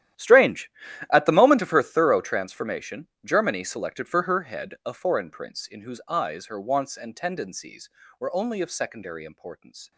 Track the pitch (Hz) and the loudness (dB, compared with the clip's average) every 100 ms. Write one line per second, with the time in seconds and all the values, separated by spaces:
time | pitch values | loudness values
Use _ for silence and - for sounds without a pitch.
0 | _ - - 254 170 90 - _ - - | _ -16 8 8 8 0 -14 _ -20 -16
1 | - 151 151 160 262 269 180 156 120 160 | 2 4 6 6 8 6 4 2 2 2
2 | 160 101 - 107 92 - 113 82 - 107 | 4 2 0 -4 -4 -8 -6 -6 -8 -14
3 | 160 _ 104 185 208 98 92 117 87 - | -16 _ -2 0 0 -4 -8 -8 -8 -8
4 | 120 175 185 185 143 87 82 - 117 - | -2 -2 0 -4 -4 -12 -12 -12 -12 -6
5 | 185 131 82 - 64 - - 107 110 120 | -2 -2 -4 -12 -14 -12 -16 -16 -14 -16
6 | - 165 92 82 - 107 104 139 135 - | -6 -6 -4 -8 -10 -12 -2 -2 -2 -12
7 | 117 113 175 175 98 - 62 - - _ | -14 -8 -8 -6 -10 -12 -16 -20 -20 _
8 | - _ 131 180 240 214 170 - 127 113 | -20 _ -6 -4 -4 -6 -6 -6 -8 -8
9 | 92 82 78 76 90 80 - - - | -12 -12 -14 -16 -16 -16 -20 -20 -20